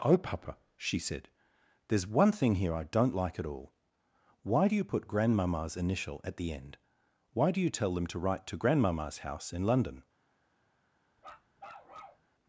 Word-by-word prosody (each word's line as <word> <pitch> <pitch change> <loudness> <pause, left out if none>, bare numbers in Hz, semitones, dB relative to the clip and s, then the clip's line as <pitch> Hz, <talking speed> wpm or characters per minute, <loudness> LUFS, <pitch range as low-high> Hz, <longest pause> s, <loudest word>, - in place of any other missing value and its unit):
"Oh, - - +8
papa," - - -8 0.2
she - - -2
said, - - -6 0.6
"there's 100 -4 +1
one 175 - +6
thing 130 - +2
here 90 -3 0
I 80 0 -3
don't 120 +6 +3
like 90 -2 -2
at - - -4
all! 70 -2 -10 0.7
Why 120 - +4
do 210 +1 +3
you 200 - +2
put 115 - -4
grandmamma's 95 -7 +1
initial 90 +1 -3
at - - -8
the 85 -3 -4
end? 70 0 -14 0.6
Why 185 - +4
do 190 - -2
you 175 -3 +2
tell 100 -10 -1
them 85 -1 -2
to 85 +1 -6
write 95 +1 -2
to - - -6
grandmamma's 80 -5 +2
house - - -8
in 85 +2 -4
London?" 105 - +1
95 Hz, 165 wpm, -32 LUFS, 85-115 Hz, 0.7 s, Oh